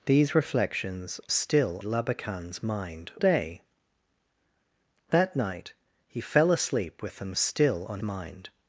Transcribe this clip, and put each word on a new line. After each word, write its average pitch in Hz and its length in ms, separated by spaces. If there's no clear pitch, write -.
These 143 280
reflections 95 960
still 104 540
Labakan's 104 800
mind 92 520
day; 101 460
that 185 220
night 98 380
he - 140
fell 160 320
asleep 113 500
with - 180
them 98 140
still 104 520
on 104 160
mind. 92 480